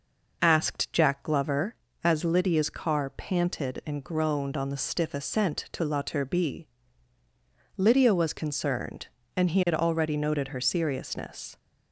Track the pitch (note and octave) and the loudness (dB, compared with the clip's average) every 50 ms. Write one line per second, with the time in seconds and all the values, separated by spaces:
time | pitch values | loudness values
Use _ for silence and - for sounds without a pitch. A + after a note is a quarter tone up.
0 | _ _ _ _ _ _ _ _ - E3+ D#3+ D#3 - - - - - _ - - | _ _ _ _ _ _ _ _ 4 4 4 4 2 -2 -6 -6 -8 _ 2 4
1 | D#3+ C#3 C#3 - _ - D#3 C#3+ C#3 D#3+ C#3 C#3+ E3 A3+ - _ _ _ _ _ | 4 4 2 -2 _ 0 0 0 0 0 0 0 0 -2 -6 _ _ _ _ _
2 | - F3 E3 D#3 E3 E3 E3 F3+ F3+ F#3+ E3+ D#3 D3+ - - - - E3 D3+ D3+ | 0 0 2 2 0 2 2 2 2 4 2 2 0 -2 -6 -4 -2 0 0 0
3 | C#3 C3+ _ - - - F#3+ F3 F3 F3 - - C#3+ B2+ C3+ - _ - D3 D3 | 0 -4 _ -10 -6 -2 0 2 2 0 0 -2 -4 -4 -4 -6 _ -4 -6 -6
4 | C3+ - E3 D#3 D#3 D#3 D3+ D3 C#3 C#3 C#3 C#3+ C3+ C#3 C#3 C3+ - - - - | -6 -4 -2 0 0 2 0 0 -2 -2 -2 -2 -2 -2 -2 -4 -4 -4 -2 -2
5 | E3 - - C#3+ - - - G#3+ G#3+ E3+ C#3+ - - - - - E3+ D3 D3+ C#3+ | -2 -2 -2 -8 -6 -2 0 0 0 0 -2 -4 -10 -12 -4 -4 -2 0 0 -2
6 | C#3 - - D3 C#3 C3+ - F3 F3+ C#3+ E2+ A2+ D#3+ _ _ _ _ _ _ _ | -2 -2 -2 -2 -2 0 0 0 0 -2 -4 -8 -14 _ _ _ _ _ _ _
7 | _ _ _ _ _ _ _ _ _ _ _ _ _ _ _ - F#3 G#3+ B3 C4+ | _ _ _ _ _ _ _ _ _ _ _ _ _ _ _ 2 4 6 6 6
8 | C4 A#3 G3 F3 E3 D#3 - - D#3+ D3+ C#3+ - - D3 C3 A2+ D#2 - - - | 6 6 6 4 2 0 0 -4 -4 -4 -4 -2 -2 -2 -2 -2 -4 -8 -10 -12
9 | - - _ _ _ _ _ F3+ F#3 E3+ D#3 F#3+ F3+ F3 D#3+ - D#3+ E3+ E3 D#3+ | -14 -16 _ _ _ _ _ 0 0 2 2 2 2 2 2 2 0 0 2 0
10 | D#3 D#3+ D3+ D3 D3 D3+ D3+ D3 C3+ C3 C#3+ C3 - - - E3+ E3 D3+ C3+ B2+ | 0 0 0 -2 0 0 0 0 -2 -4 -6 -4 -4 -2 -2 0 0 0 -2 -4
11 | - - - - - - - - - - - _ _ _ _ _ _ _ | -6 -8 -8 -8 -8 -8 -10 -14 -14 -16 -16 _ _ _ _ _ _ _